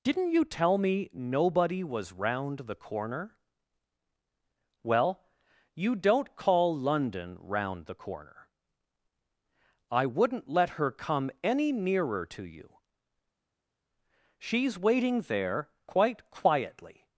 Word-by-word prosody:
"Didn't 345 +7 +1
you 330 -1 +5
tell 175 - +2
me 190 -1 0
nobody 175 +8 +1
was 105 - -6
round 130 +8 -3
the 115 -7 -9
corner?" 120 - -7 1.4
"Well, 185 0 +1 0.5
you 225 +9 0
don't 210 +8 +2
call 175 -3 +4
London 130 - -2
round 95 -4 -4
the - - -11
corner? - - -13 1.4
I 125 +3 +3
wouldn't 245 - +1
let 175 -2 +1
her 145 -3 +1
come 135 -4 -3
any 280 +8 +2
nearer 190 - 0
to 105 - -13
you. 80 -3 -19 1.6
She's 240 -1 0
waiting 240 +5 +3
there 100 - -3 0.2
quite 215 +4 +1
quietly." - - -1
175 Hz, 110 wpm, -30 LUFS, 125-205 Hz, 1.6 s, you